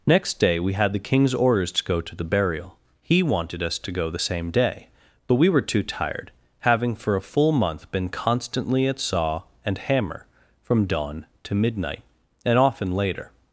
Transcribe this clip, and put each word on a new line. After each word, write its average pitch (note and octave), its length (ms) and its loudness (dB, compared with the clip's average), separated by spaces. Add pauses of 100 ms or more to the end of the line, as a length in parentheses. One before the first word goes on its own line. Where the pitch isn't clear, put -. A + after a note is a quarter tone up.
"Next F3+ 340 2
day F2 200 2
we F#2+ 140 -2
had G2+ 200 0
the G#2 60 -2
king's C3 340 2
orders A#2+ 400 2
to - 100 -2
go E2+ 180 -2
to - 140 -14
the E2+ 80 -6
burial. F2+ 540 -2 (260)
He F3 180 2
wanted F2+ 400 -2
us E2+ 180 -4
to - 120 -10
go E2+ 180 -4
the E2 100 -6
same E2+ 340 -4
day, A#2 360 -2 (400)
but B2 80 2
we D3+ 140 4
were D#3+ 120 4
too G#2 220 -2
tired, - 480 -8 (280)
having A#2+ 360 2
for G#2 200 0
a F#2+ 60 0
full D3+ 300 2
month F2+ 400 0
been F#2 180 -2
constantly B2 760 -2
at C3+ 120 -4
saw D#2+ 440 -2 (220)
and G2 120 -2
hammer A2 480 -2 (380)
from A2+ 220 2
dawn D#2 400 -4 (180)
to - 120 -6
midnight, G2+ 480 -2 (420)
and A#2+ 120 4
often B2 340 2
later. F#2+ 400 -2 (220)